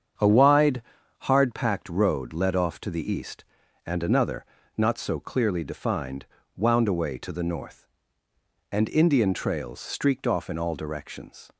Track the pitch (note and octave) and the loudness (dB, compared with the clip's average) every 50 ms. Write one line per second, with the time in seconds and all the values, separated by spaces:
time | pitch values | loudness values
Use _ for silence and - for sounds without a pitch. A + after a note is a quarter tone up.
0 | _ _ _ _ G#2+ G#2 G#2 A#2+ C3+ C#3+ C#3+ D3 D3+ D3+ B2+ A#2+ - _ _ _ | _ _ _ _ 4 6 8 8 8 8 6 6 4 2 0 -2 -10 _ _ _
1 | _ _ _ _ - - C3+ C#3 C#3 B2+ - - B2+ A#2 G2+ F#2 _ - E2+ F#2 | _ _ _ _ -2 2 4 4 4 2 0 -2 -2 -2 -2 -2 _ -4 0 2
2 | G#2+ F#2 D#2 C2+ C2 A#1+ D2+ E2 F#2 F#2+ F2 F2+ F2+ E2+ - - - G#2+ E2+ - | 2 2 2 0 -4 -6 -2 0 0 2 2 2 0 0 -2 -6 -8 -4 -4 -4
3 | - - G2+ D2 - - - - - _ _ _ _ _ _ _ _ F#2+ F2 F2 | -2 -2 -4 -4 -4 -10 -14 -18 -20 _ _ _ _ _ _ _ _ -4 -4 -2
4 | E2+ F2 A#2 C#3 B2 D#2 B1+ A#1 - _ _ _ _ _ _ - A2 A2 A#2+ - | 0 2 2 2 2 0 -4 -8 -10 _ _ _ _ _ _ 0 0 0 0 -2
5 | - - E2+ D2 _ - - C3+ A#2 G#2+ F#2 F2 D#2 C#2 D#2 - - A#2+ G#2 E2 | -4 -4 -4 -4 _ -4 -2 0 0 0 0 -2 -4 -6 -8 -6 -2 -2 -2 -2
6 | C#2 C2 C2+ C#2 - _ _ _ _ _ _ - G2+ A#2 A#2 A#2+ A#2 G#2+ F#2 E2+ | -4 -6 -8 -10 -12 _ _ _ _ _ _ -2 0 2 2 2 2 0 0 -2
7 | E2 D2 C2+ - - - D#2+ E2+ E2+ E2+ E2+ C#2 - - - - _ _ _ _ | -2 -4 -4 -8 -8 -8 -6 -4 -2 -2 -4 -4 -8 -12 -18 -20 _ _ _ _
8 | _ _ _ _ _ _ _ _ _ _ _ _ _ _ - G#2+ G#2+ - - D3+ | _ _ _ _ _ _ _ _ _ _ _ _ _ _ 0 0 0 2 2 2
9 | E3 E3+ C#3+ B2+ G#2+ G2 F#2 - - G#2 F2 D2+ C2 A#1+ B1 - - - - - | 4 4 4 4 2 2 0 -2 -2 -4 -4 -2 -4 -8 -10 -12 -12 -12 -8 -2
10 | - C#3+ C3 - - B2 G2+ F2 - - E2 D#2+ E2+ E2+ D#2+ D#2 D#2 D2+ D#2 D2 | 0 0 0 0 -2 -2 -2 -2 -2 -4 -4 -4 -2 -4 -4 -4 -6 -6 -6 -8
11 | - - - - - - - - - - _ | -8 -12 -14 -14 -14 -16 -18 -20 -20 -20 _